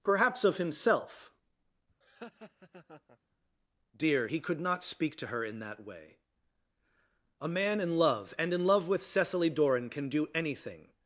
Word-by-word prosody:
"Perhaps 245 +5 +3
of 195 -2 +4
himself." 175 +5 0 2.6
"Dear, 145 -5 +1
he 160 - -3
could 165 0 -4
not 180 0 -1
speak 160 -4 -2
to 160 - -5
her 120 0 -4
in 110 0 -9
that 105 0 -12
way!" 80 -7 -18 1.2
"A 155 - -4
man 200 +4 0
in 170 -3 -1
love 165 - +2
and 165 +2 0
in 175 0 0
love 195 -2 +4
with 190 -2 -1
Cecily 180 -3 +2
Doran 130 -6 +1
can 145 -2 -6
do 150 +3 -1
anything. 160 -5 -6
165 Hz, 140 wpm, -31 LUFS, 140-180 Hz, 2.6 s, of